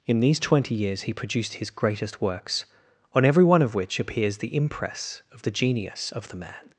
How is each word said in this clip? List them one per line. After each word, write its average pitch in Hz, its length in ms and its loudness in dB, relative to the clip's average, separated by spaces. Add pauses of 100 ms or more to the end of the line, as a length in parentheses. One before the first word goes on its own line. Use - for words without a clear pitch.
In 117 140 2
these 143 200 4
twenty 135 360 2
years 98 280 -4
he 110 100 -6
produced 113 420 -6
his - 140 -8
greatest - 520 -2
works, - 440 -4 (480)
on 131 120 6
every 147 180 6
one 175 180 6
of 113 140 0
which 92 240 -4
appears 104 380 -2
the - 180 -8
impress - 680 -4 (100)
of - 100 -20
the - 100 -2
genius 117 600 -4
of - 180 -10
the - 60 -12
man. 87 300 -14 (120)